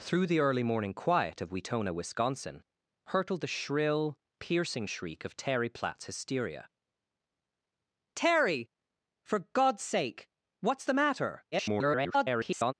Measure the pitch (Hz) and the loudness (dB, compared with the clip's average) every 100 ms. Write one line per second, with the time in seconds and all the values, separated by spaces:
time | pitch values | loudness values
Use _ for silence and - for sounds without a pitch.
0 | - 170 185 165 143 127 117 113 101 98 | 0 0 4 4 4 2 2 0 -2 -2
1 | - 175 90 - 87 92 - 117 101 85 | 2 2 0 -4 -6 -4 -2 -2 0 -2
2 | 85 - 120 135 - 71 _ _ _ _ | -4 -2 -2 -2 -8 -12 _ _ _ _
3 | - 190 185 185 147 - - 143 151 151 | -2 -2 0 -4 -4 -6 -2 0 2 2
4 | 151 143 _ _ - 170 175 123 101 - | 0 -6 _ _ -2 0 0 -4 -6 -6
5 | 90 78 95 - - 127 117 - 90 - | -8 -8 -10 -6 -2 0 -2 -2 -6 -6
6 | - - - 131 107 71 - _ _ _ | -12 -10 -4 -4 -2 -8 -14 _ _ _
7 | _ _ _ _ _ _ _ _ _ _ | _ _ _ _ _ _ _ _ _ _
8 | _ - 330 330 240 143 117 _ _ _ | _ 0 4 4 4 0 -6 _ _ _
9 | _ _ - 214 165 247 269 226 - 208 | _ _ -2 -2 0 4 4 2 -2 0
10 | 131 - - _ _ _ 196 262 - 269 | 0 -6 -20 _ _ _ -2 0 0 2
11 | 294 262 120 - _ 170 - 104 - 127 | 2 2 -2 -2 _ -2 0 2 2 2
12 | 139 277 220 120 113 127 117 | 2 2 2 0 0 0 0